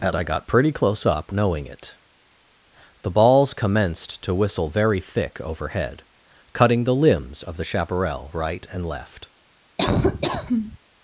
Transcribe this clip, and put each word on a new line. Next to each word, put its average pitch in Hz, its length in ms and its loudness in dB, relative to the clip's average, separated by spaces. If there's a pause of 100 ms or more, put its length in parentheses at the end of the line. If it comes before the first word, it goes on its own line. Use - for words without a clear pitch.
At 87 140 0
I 87 80 -2
got 78 240 -4
pretty 139 240 4
close 101 320 0
up 78 300 0
knowing 87 340 0
it. - 300 -16 (1040)
The 98 100 -4
balls 127 420 6
commenced 101 720 -2
to 90 120 -2
whistle 92 340 0
very 104 320 2
thick - 400 -6
overhead, 78 600 -6 (500)
cutting 120 320 4
the 127 100 2
limbs 85 480 2
of 78 140 -10
the 82 80 -4
chaparral 85 680 -2
right 82 380 -4
and 90 140 -6
left. - 420 -10 (1800)